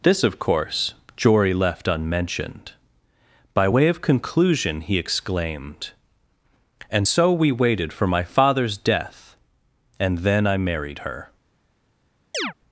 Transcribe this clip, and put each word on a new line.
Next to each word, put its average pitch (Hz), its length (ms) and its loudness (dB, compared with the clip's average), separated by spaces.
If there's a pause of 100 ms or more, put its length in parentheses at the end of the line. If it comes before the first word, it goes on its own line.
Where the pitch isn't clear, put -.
This, 190 200 4
of 98 160 0
course, - 560 -2 (200)
Jory 104 380 4
left 90 340 0
unmentioned. 85 840 -4 (800)
By 98 160 2
way 131 220 4
of 170 120 -2
conclusion 135 800 0
he 92 160 -2
exclaimed: 80 960 -6 (960)
'And 101 200 0
so 175 260 2
we 160 220 2
waited 117 400 0
for - 120 -2
my 90 200 0
father's 127 520 2
death, - 600 -4 (600)
and 92 220 -2
then 101 280 2
I 98 100 2
married 80 500 -4
her. 67 240 -12 (1400)